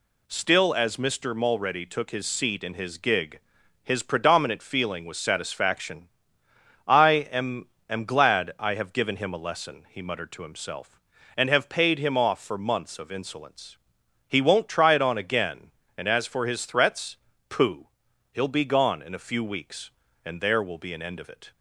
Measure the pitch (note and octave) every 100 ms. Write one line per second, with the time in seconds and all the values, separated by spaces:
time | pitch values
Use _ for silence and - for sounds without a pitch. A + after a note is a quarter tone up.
0 | _ _ _ - - F3 F#3+ A#2+ A#2 A#2
1 | C3 - B2+ A2+ A#2+ A2+ G2 F2+ F2 -
2 | A2+ A2 F#2+ - B2 G2+ F2+ F2+ F2+ E2
3 | A#2+ G#2 D#2 - _ _ _ _ - B2+
4 | - B2+ D3+ E3 C3+ G2+ - C3+ A#2 F2+
5 | E2+ D#2 - F#2+ E2+ - F#2+ F#2 - D#2
6 | F2 _ _ _ _ _ _ _ - C3+
7 | D#3 D3+ C#3 B2+ B2+ B2 - _ - A2+
8 | A2 C3 C3+ G2 F2 - G#2+ G2+ F#2+ B2
9 | G#2+ F#2+ G2+ F2 E2+ E2 - D2 E2+ G2
10 | F2+ E2+ E2 - D#2+ D#2 - C#2+ - _
11 | _ _ - - B2+ C#3+ - E3+ E3+ D#3
12 | C#3+ B2+ A#2 - - G2+ G#2+ A2 - -
13 | D#2+ F#2+ F2+ D#2 D2 - - - _ _
14 | _ _ _ C3+ C3+ G#3 A3 - D#3+ D3+
15 | C3+ A2+ F2+ B2 F#2 C#2 - _ _ -
16 | F#2 A#2 - B2+ A#2+ A#2+ - B2 E3 -
17 | - - _ _ _ - B2 D2+ - _
18 | _ _ _ - C#3 D3 C3+ C3+ C3 E2
19 | D2 F2+ - A#2+ A2 G2+ - - - _
20 | _ _ E2+ E2+ G2+ A2+ F#2+ E2 F#2 E2
21 | E2+ F2 D#2 - - _